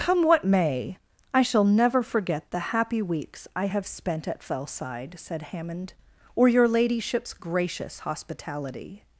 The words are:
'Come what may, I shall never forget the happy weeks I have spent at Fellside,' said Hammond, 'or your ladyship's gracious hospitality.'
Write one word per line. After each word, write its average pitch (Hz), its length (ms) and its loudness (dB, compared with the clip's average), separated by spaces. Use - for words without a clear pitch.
'Come 359 220 2
what - 200 6
may, 165 540 0
I 262 120 4
shall 220 200 4
never 233 380 4
forget 175 480 -2
the - 240 -6
happy 226 300 -2
weeks 170 520 -4
I 196 120 -2
have 196 200 -2
spent 160 400 -6
at - 160 -6
Fellside,' 135 760 -8
said 160 240 -8
Hammond, 170 400 -8
'or 247 140 6
your 240 180 6
ladyship's 233 680 0
gracious - 640 -4
hospitality.' 147 1040 -8